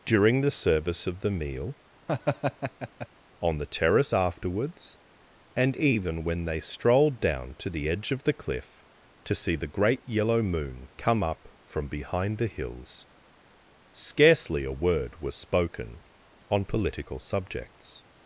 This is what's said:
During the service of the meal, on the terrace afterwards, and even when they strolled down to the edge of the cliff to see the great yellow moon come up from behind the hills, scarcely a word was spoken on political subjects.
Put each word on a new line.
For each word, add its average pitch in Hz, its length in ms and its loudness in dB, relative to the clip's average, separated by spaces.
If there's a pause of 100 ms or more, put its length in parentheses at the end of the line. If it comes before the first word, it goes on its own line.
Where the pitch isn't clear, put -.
During 113 360 6
the 143 100 2
service 82 560 2
of 92 120 -4
the 104 120 0
meal, 76 460 -4 (1600)
on 82 160 0
the 73 100 -4
terrace 101 460 2
afterwards, 92 840 -2 (580)
and 131 200 2
even 92 480 0
when 82 220 -2
they 80 140 -2
strolled 131 600 2
down 65 360 -2
to - 140 -8
the 76 200 -2
edge 104 220 -2
of 131 120 -4
the 151 100 2
cliff - 500 -8 (400)
to - 120 -2
see 85 200 0
the 76 120 -6
great 104 400 2
yellow 113 340 2
moon 73 560 -4
come 113 240 2
up 80 260 -4 (160)
from 73 240 -6
behind 90 500 -4
the 117 100 0
hills, 64 600 -10 (840)
scarcely 143 720 4
a 65 80 -4
word 71 500 0
was 67 140 -4
spoken 82 680 -2 (460)
on 101 160 2
political 76 540 -2
subjects. - 840 -8 (220)